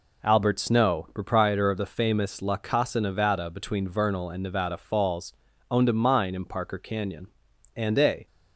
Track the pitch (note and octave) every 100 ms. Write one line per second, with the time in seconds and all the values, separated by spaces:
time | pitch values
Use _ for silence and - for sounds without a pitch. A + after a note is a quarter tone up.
0 | _ _ G#2+ A2 G#2 G2+ - A#2+ G#2 E2
1 | - - G2 A2+ G#2+ G2+ G2+ F#2+ G2+ -
2 | A2+ G#2+ G2+ - G2 G2 - A#2+ B2 A#2
3 | G#2 F#2+ G#2 G2 E2+ F#2 - G#2 F#2+ F#2+
4 | G#2+ F#2+ F2 F2+ F#2+ F#2+ F2+ E2+ - G#2+
5 | G2 F2 - _ _ _ _ B2 B2 A2
6 | A#2+ C3 F#2+ F#2 F2+ F#2+ F2+ F#2 - A2
7 | G2+ D#2 F#2+ _ _ _ _ - A2 A2+
8 | C#3+ F2+ - _ _